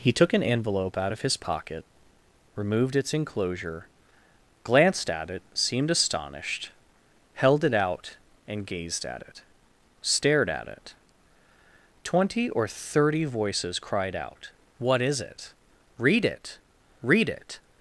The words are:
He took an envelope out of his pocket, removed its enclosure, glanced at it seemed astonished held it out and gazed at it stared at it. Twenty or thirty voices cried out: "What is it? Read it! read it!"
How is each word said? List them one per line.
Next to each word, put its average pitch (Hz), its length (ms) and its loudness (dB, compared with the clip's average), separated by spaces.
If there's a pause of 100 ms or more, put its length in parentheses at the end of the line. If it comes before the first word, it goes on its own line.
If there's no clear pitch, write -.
He 123 100 6
took - 220 6
an 208 100 2
envelope 104 540 0
out 95 160 -2
of 107 100 -8
his - 160 -2
pocket, 80 480 -6 (680)
removed 110 400 0
its 135 180 0
enclosure, 90 760 -4 (760)
glanced 147 480 4
at 80 180 -6
it 92 140 -8 (100)
seemed 135 380 -2
astonished 73 800 -4 (640)
held 143 280 4
it 147 100 2
out 95 380 0 (380)
and 104 180 -6
gazed 85 380 -6
at 62 180 -10
it - 200 -20 (680)
stared 139 420 2
at 64 200 -6
it. - 240 -18 (1120)
Twenty 196 460 0
or 110 180 0
thirty 151 560 0
voices 104 540 -2
cried 95 360 -2
out: 73 320 -10 (320)
"What 123 220 2
is 131 200 0
it? - 300 -14 (480)
Read 165 260 4
it! - 320 -6 (460)
read 170 260 4
it!" - 300 -10 (220)